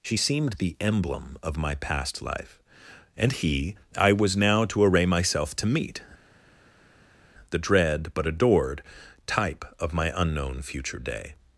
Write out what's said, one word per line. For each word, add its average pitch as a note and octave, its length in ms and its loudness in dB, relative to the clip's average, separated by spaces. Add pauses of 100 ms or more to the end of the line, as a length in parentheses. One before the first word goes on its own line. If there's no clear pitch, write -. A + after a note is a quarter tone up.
She - 160 -2
seemed C#3+ 380 0
the F2+ 260 -4
emblem D2 640 -2
of D#2 140 -4
my D2+ 180 -2
past C#2+ 460 -6
life; - 400 -10 (560)
and B2 160 2
he, D2+ 420 -2 (220)
I G2+ 160 6
was G2+ 240 2
now G#2 280 4
to G2+ 180 2
array F2+ 220 6
myself F2 520 0
to - 80 -4
meet, B2+ 380 -2 (1500)
the - 100 -4
dread, D#2+ 540 2
but - 120 -2
adored, D#2+ 560 2 (460)
type - 380 -2 (140)
of D#2+ 140 -4
my E2 220 -2
unknown D2 460 -2
future - 380 -10
day. A#1+ 360 -10 (240)